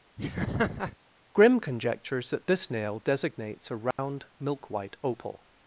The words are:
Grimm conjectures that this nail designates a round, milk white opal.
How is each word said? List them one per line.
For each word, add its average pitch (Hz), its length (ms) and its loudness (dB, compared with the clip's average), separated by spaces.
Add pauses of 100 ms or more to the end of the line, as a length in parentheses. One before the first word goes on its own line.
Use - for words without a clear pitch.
(1300)
Grimm 233 260 8
conjectures 123 720 -2
that - 180 -2
this 185 220 0
nail 110 300 -2
designates 135 680 -2
a 123 60 -4
round, 135 480 -4 (160)
milk 139 300 -4
white 98 340 -6
opal. 110 400 -4 (240)